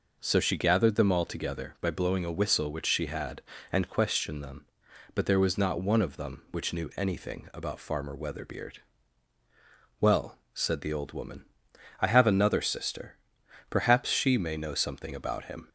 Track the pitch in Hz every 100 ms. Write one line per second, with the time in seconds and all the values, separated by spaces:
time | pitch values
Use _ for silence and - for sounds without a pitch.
0 | _ _ - 92 - 87 87 92 113 107
1 | 101 90 85 82 78 69 69 - 85 82
2 | 90 95 85 85 101 - 76 76 - -
3 | 78 78 73 - - - - 92 90 -
4 | 110 - - 76 69 65 _ _ _ -
5 | - - - 98 95 92 95 85 95 113
6 | 85 - 73 67 - 85 - 85 76 -
7 | 98 87 - 53 - - 82 - - 73
8 | 71 69 73 - 55 - 50 - _ _
9 | _ _ _ _ _ _ - - _ _
10 | 104 92 60 - _ - - 78 78 76
11 | 71 76 58 62 - _ _ - - -
12 | 92 120 113 98 104 90 - - - -
13 | - - _ _ _ - _ 101 117 123
14 | - - 135 127 82 78 78 71 - 69
15 | - 69 67 53 - - -